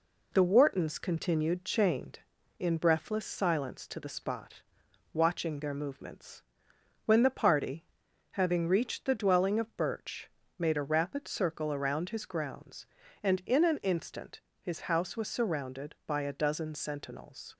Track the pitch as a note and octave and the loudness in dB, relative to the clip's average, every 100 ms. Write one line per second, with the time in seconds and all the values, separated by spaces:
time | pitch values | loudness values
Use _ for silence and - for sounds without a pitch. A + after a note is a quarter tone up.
0 | _ _ _ F#3+ F3+ G#3 D4 - D#3+ - | _ _ _ 2 6 6 6 4 -2 -4
1 | - E3 - D#3+ D#3 F3+ - - G3 C3+ | -4 -2 0 2 2 -2 -2 2 2 2
2 | C3+ - _ _ _ _ F3 D#3+ E3+ D#3+ | -6 -18 _ _ _ _ -2 2 4 2
3 | - G#3+ - - F#3 D#3+ C3+ - - - | 0 -6 -6 -2 0 0 -2 -10 -10 -10
4 | C#3 - - A#2+ - - _ _ _ _ | -10 -8 -6 -8 -10 -20 _ _ _ _
5 | _ D#3 E3 - E3 D3 D3 C#3 D3 C3+ | _ 2 2 2 -4 -4 -4 -4 -6 -8
6 | - - - - _ _ _ _ _ _ | -12 -12 -18 -20 _ _ _ _ _ _
7 | - A3 B3+ - G3+ D3 C3 D#3+ _ _ | 4 6 4 4 4 4 0 -8 _ _
8 | _ _ _ - F3+ F3 E3 G3 B3+ - | _ _ _ -2 2 2 2 2 0 -4
9 | - B3+ G3+ F3+ F#3+ G#3+ A3+ - D3 - | -2 0 4 4 4 0 -2 -2 -2 -2
10 | - - - _ _ - E3 D3+ C#3+ D#3 | -10 -14 -16 _ _ -4 0 0 2 0
11 | F3 C#4+ - - F3 - D3+ C#3+ C#3 D3 | 0 -4 -8 -2 -2 -2 -4 -2 0 -2
12 | F3+ A3 - E3 D3 B2 - - - _ | -2 -6 -4 -4 -4 -8 -16 -20 -20 _
13 | - - G3+ F#3 - C4 E4+ D#4 G3 E3+ | -20 -4 0 0 2 4 4 2 0 -2
14 | - - - - _ _ - E3 - E3 | -4 -12 -12 -18 _ _ -8 -8 -2 -2
15 | F#3 - G#3+ - A3 D3+ C3 C3 D3 - | 0 -6 -6 -2 -2 -2 -4 -8 -10 -12
16 | - D3 C#3+ C#3 D3 D3+ D#3 D3+ - D3 | -4 -2 -2 0 -2 0 -6 -6 -6 -6
17 | - - - - - | -8 -12 -14 -18 -18